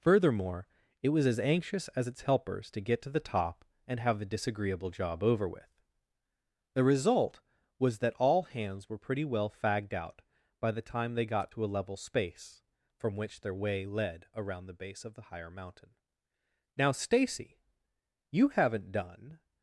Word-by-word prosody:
Furthermore, 110 - +5 0.4
it 135 - +4
was 150 -2 +5
as 120 -1 +3
anxious 165 +7 +1
as 125 -1 -2
its 125 +1 -9
helpers 130 -5 0
to 110 - -6
get 120 +4 +1
to 140 - -9
the 155 +3 +1
top 85 - -2 0.2
and 125 -2 -3
have 115 -2 +2
the 105 - -5
disagreeable 100 -3 -3
job 85 -1 -4
over 115 -1 +4
with. - - -12 1.0
The 130 - +4
result 135 0 +4 0.4
was 125 -5 +2
that 120 0 +1
all 140 +9 +5
hands 100 - -7
were 110 - -7
pretty 135 +8 -2
well 110 -7 0
fagged 105 -1 -1
out 85 -4 -6 0.4
by 115 - +1
the 115 +1 -5
time 120 +1 -4
they 115 0 +2
got 110 -3 -2
to 110 - -4
a 100 - -3
level 100 0 -3
space 95 - -4 0.3
from 110 -3 -3
which 110 0 -7
their 95 -2 -4
way 100 -1 -2
led 100 -5 -4
around 95 -4 -7
the 95 - -13
base 95 +5 -12
of 110 -2 -12
the 120 -4 -18
higher 85 -2 -11
mountain. 90 0 -15 0.9
"Now, 140 0 +5
Stacy, 245 - +1 0.7
you 280 +2 +6
haven't 110 - +2
done 110 - -7
110 Hz, 175 wpm, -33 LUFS, 95-130 Hz, 1.0 s, you